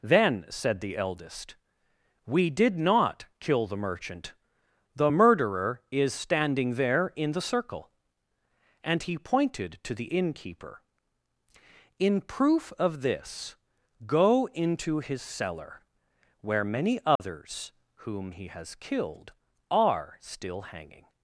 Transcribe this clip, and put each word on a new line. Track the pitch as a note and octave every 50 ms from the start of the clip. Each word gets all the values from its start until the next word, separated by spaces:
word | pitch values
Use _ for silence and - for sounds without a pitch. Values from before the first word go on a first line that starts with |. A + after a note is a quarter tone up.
Then | - A2 D3+ G#3 A3+ F#3 B2 F#2+ D#2 -
said | - - - B2+ G#2+ F#2
the | G#2 G2 F2
eldest, | G#2+ G2 F#2+ F2+ F2+ E2+ D#2 - - - - - _ _ _ _ _ _ _ _ _ _ _ _ _ _
"We | - B2+ F3+ F3+ E3
did | C#3 D3+ A3+ B3 F#3+ E3
not | D#3+ F3 G#3+ A#3+ F3+ G2+ - _ - _ _ _
kill | - - C#3+ A#2+ A2+
the | F#2 G2+
merchant, | G2 G#2 G2 F2+ F2+ - - F2+ F2 - - - _ _ _ _ _ _ _ _ _ _ _ _
the | - D3 D3
murderer | C#3+ E3+ A3 A#3+ A#3 E3+ B2+ G#2 G2 F#2 F#2 A2 B2 - _ _
is | C3+ C3+ C#3 C3+ -
standing | - - - E3+ D#3 D3+ D3 C#3 C3+ B2+ B2 A#2+
there | B2 C#3 B2 B2 D#3 F#3 F3+ _
in | D3 D#3 D3+
the | D3+ F3+
circle," | - - - A#3+ A#3 - - D#2 - _ _ _ _ _ _ _ _ _ _ _ _ _ _ _ _ _ _ _
and | - - E3 E3 -
he | - F3
pointed | D#3 _ - - C4+ C#4+ C4 - - G2 E2+ E2 - -
to | - A#2+
the | G#2 A#2+
innkeeper. | - D#3 F#3 F#3 E3 C#3+ - - F#2+ E2+ _ - - - - _ _ _ _ _ _ _ _ _ _ _ _ _ _ _ - _ - - - _ _ _ _
"In | F#3 G3+ G3+ G3
proof | - - - - C4+ D4 D#4+ D#4+ - - - -
of | E3+ F3 D#3+ C#3+
this, | B2+ C3 G2 C#2+ - - - - - - - _ _ _ _ _ _ _ _ _ A2+
go | G#2+ C#3+ D#3 F#3 G#3 A#3+ C4 B3+ -
into | - E3 E3+ E3+ E3+ - - E3 D#3 D3+
his | C#3+ - C#3 B2+
cellar, | - - - - A2 F#2 E2+ D#2+ D2 - - - _ _ _ _ _ _ _ _ _ _ _ _
where | - G#2+ G#2+ G#2 G#2
many | G#2 G#2 B2+ D#3+ G#3+ B3+ A#3 _
others | D#3+ D3 - - F#2+ E2 D2 - - - - - - _ _ _ _ _ _ -
whom | A#2 G#2 G2 F#2+ F#2+
he | F2+ F2+ F#2+
has | F2 - E2+ E2 - -
killed | _ - - C#4 C4 C#3+ D#2+ D#2 - - - _ _ _ _ _ _ _ _
are | D#3+ G#3+ A3+ F#3+ A2 D#2+ D2 - - _
still | - - - - - F#2 F2 F#2+
hanging." | G2 - - E2 D#2 D2+ - - _ _ _ _